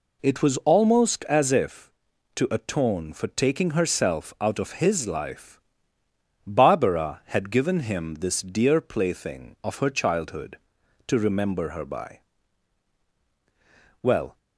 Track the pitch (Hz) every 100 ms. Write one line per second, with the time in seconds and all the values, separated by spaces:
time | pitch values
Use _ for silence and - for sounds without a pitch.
0 | _ _ 139 135 151 131 - 180 220 233
1 | 233 - - 151 135 127 71 - - _
2 | _ _ _ - 135 110 - 156 123 92
3 | 78 - 107 - 131 139 180 151 170 -
4 | 101 80 - - 107 107 95 - 170 202
5 | 107 80 71 - - - _ _ _ _
6 | _ _ _ _ - 104 143 185 113 85
7 | 78 76 - 107 98 120 143 185 110 95
8 | 80 76 90 - 95 98 123 160 _ 113
9 | 92 85 80 65 62 - 104 - 139 139
10 | 95 85 80 80 - - _ _ _ _
11 | - 123 104 98 101 90 80 80 69 69
12 | - - _ _ _ _ _ _ _ _
13 | _ _ _ _ _ _ _ _ _ _
14 | 127 98 67 _ _